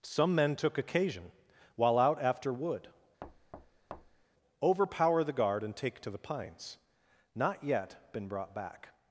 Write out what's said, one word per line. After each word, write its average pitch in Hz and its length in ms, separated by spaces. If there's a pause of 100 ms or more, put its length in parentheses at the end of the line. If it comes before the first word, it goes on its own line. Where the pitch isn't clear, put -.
Some 170 320
men 147 200
took - 220
occasion 131 540 (440)
while 117 240
out 147 220
after 127 300
wood, 123 380 (1700)
overpower 170 640
the 147 80
guard 107 320
and 107 120
take - 260
to - 80
the 98 80
pines. 98 600 (560)
Not 147 300
yet 113 480
been 101 160
brought 98 260
back. 95 400 (160)